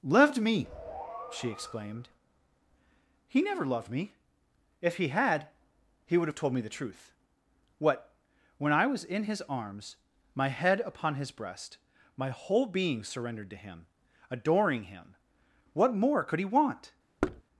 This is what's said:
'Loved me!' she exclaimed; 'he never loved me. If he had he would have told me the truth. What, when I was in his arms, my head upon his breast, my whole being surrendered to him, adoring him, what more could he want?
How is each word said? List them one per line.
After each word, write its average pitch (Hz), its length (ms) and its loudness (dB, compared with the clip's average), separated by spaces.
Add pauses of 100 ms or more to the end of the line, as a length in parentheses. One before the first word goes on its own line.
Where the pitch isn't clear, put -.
'Loved 254 380 6
me!' 214 260 2 (640)
she 120 200 -6
exclaimed; 107 580 -10 (1160)
'he 285 160 2
never 392 240 -2
loved 113 240 -2
me. 156 240 -4 (640)
If 170 160 0
he 170 120 0
had 165 400 2 (560)
he 170 100 2
would 170 120 4
have 151 80 -4
told 135 200 0
me 131 60 2
the 110 100 -6
truth. - 440 -10 (640)
What, - 360 0 (440)
when 147 160 2
I 226 120 6
was 269 200 -2
in 202 180 -4
his 208 220 -4
arms, 104 540 -8 (360)
my 135 160 0
head 185 320 2
upon 160 340 -4
his 135 160 -6
breast, - 460 -12 (400)
my 131 140 -4
whole 214 340 0
being 175 380 -2
surrendered 113 480 -8
to 98 120 -14
him, 85 220 -14 (460)
adoring 143 540 2
him, 92 300 -18 (600)
what 233 180 4
more 233 300 2
could - 160 -2
he 190 60 0
want? 254 480 0 (680)